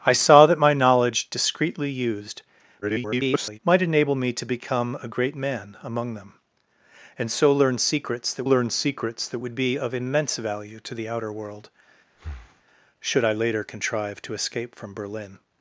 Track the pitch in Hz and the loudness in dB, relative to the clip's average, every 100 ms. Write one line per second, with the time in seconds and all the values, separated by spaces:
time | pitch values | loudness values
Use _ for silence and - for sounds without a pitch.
0 | - 127 - 147 151 160 147 143 127 127 | 2 2 8 10 10 8 4 4 6 6
1 | 123 117 - - - - 160 - 143 131 | 4 -2 -6 -4 -4 -2 -4 -2 -6 -2
2 | 120 104 104 - _ _ _ _ 104 110 | -2 -4 -8 -16 _ _ _ _ -4 -4
3 | 107 123 135 139 - 107 170 180 175 151 | -2 -2 0 0 -4 -4 2 4 4 2
4 | 143 135 127 117 120 123 - 127 120 123 | 4 2 0 -4 -4 -6 -2 -2 -2 -6
5 | 117 117 127 143 139 123 101 101 135 117 | -8 -4 -4 -2 -4 -6 -10 -14 -6 -6
6 | 120 107 98 _ _ _ _ _ _ - | -6 -8 -14 _ _ _ _ _ _ -20
7 | - - 113 - 147 143 135 123 - 151 | -20 -8 -6 2 4 6 4 2 -2 -2
8 | - 120 - - 127 131 120 - 147 139 | -4 -6 -6 -6 2 2 2 -2 -4 -2
9 | 113 113 - 120 123 120 127 135 123 123 | -6 -6 -8 -6 -6 -2 -2 0 -4 -4
10 | 127 147 147 - 107 104 104 110 - 117 | -2 -2 -2 -6 -6 -6 -8 -16 -12 -8
11 | 110 117 110 107 104 104 107 _ _ _ | -6 -6 -6 -8 -10 -12 -18 _ _ _
12 | _ _ - 69 - _ _ _ _ _ | _ _ -12 -12 -16 _ _ _ _ _
13 | - 143 113 107 117 107 101 110 - 110 | -2 2 2 2 0 -2 -6 -8 -6 -4
14 | 104 101 - 107 - 120 117 - 104 101 | -6 -8 -10 -8 -6 -6 -10 -12 -14 -10
15 | 101 107 101 95 _ _ | -8 -10 -12 -18 _ _